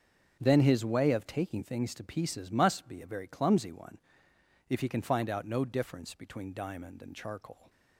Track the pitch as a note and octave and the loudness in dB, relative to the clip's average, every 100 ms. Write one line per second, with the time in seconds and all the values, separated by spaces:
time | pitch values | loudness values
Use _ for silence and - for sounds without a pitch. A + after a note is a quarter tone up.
0 | _ _ _ _ A#2+ C#3+ C#3 B2 A2 A#2+ | _ _ _ _ 6 8 8 4 2 2
1 | D3 A#2 - C#3+ F#3 G2+ - A#2+ A#2+ - | 4 2 -2 -4 -2 -4 -4 -4 -4 -6
2 | G2+ - E3 - F2+ A2 F3+ - - F#2 | -8 -4 -4 -6 -4 4 4 2 -12 -16
3 | F2 G#2 F#2+ - D3 G3+ G#2+ D#2+ - - | -10 -10 -10 0 4 4 2 -12 -16 -18
4 | _ _ _ _ _ _ _ B2+ B2+ A#2 | _ _ _ _ _ _ _ -2 0 -2
5 | - A#2+ A2 G2+ G#2 A#2+ C3 B2+ B2 F2+ | 0 0 2 -4 -2 -4 -2 -2 -4 -8
6 | E2+ - F#2+ - F#2+ F#2+ G2 F#2+ F2 F2+ | -14 -16 -14 -12 -10 -8 -8 -10 -12 -14
7 | F#2+ F#2 G#2+ G#2+ - - _ _ _ | -16 -12 -10 -10 -14 -20 _ _ _